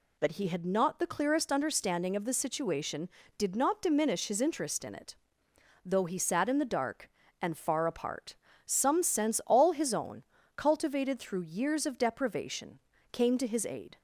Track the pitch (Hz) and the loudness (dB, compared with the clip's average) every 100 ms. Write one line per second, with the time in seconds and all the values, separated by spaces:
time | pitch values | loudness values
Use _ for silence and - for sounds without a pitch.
0 | _ _ 151 165 196 180 175 202 285 - | _ _ -4 -2 -4 -2 -2 2 0 0
1 | 339 - 294 311 - 277 302 - 196 175 | -6 -2 0 0 2 0 0 -2 -2 -2
2 | 185 202 208 254 262 - 240 143 - 147 | -2 -2 -2 -4 -4 -4 -2 -2 -2 -6
3 | 180 - - - 202 202 302 - 359 294 | -8 -12 -20 -4 -2 2 0 0 2 2
4 | 302 175 - 214 285 - 147 - - - | 2 0 -2 0 0 -2 -6 -6 -8 -12
5 | - - _ _ _ _ _ _ 185 190 | -16 -20 _ _ _ _ _ _ 0 0
6 | 175 185 - 175 196 285 254 170 127 - | 0 -2 0 2 4 2 2 0 -2 -6
7 | - _ _ _ 175 156 - 156 165 165 | -18 _ _ _ -4 -2 0 2 0 -2
8 | - - - - _ - - - 269 330 | -8 -8 -14 -20 _ -20 -2 2 4 4
9 | 339 - 220 220 - 233 320 285 294 190 | 2 2 0 0 4 6 8 4 0 0
10 | - 214 _ _ _ - 294 311 311 277 | -4 -12 _ _ _ 0 2 2 0 0
11 | 269 262 - 185 165 170 277 311 302 240 | -2 -4 -4 -6 -4 -2 0 0 -2 0
12 | 226 - 254 151 - - - - _ _ | 0 0 -2 -2 -6 -10 -12 -20 _ _
13 | _ - 240 247 247 226 196 131 85 - | _ 0 2 2 0 -2 -2 -6 -10 -18